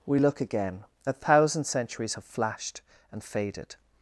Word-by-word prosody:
We 140 -1 +3
look 145 0 +4
again. 100 -5 -3 0.2
A 135 - 0
thousand 150 0 +5
centuries 115 -5 -2
have - - -12
flashed 110 -3 -4 0.3
and 110 - -11
faded. 100 -1 -6
125 Hz, 150 wpm, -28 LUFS, 105-145 Hz, 0.3 s, thousand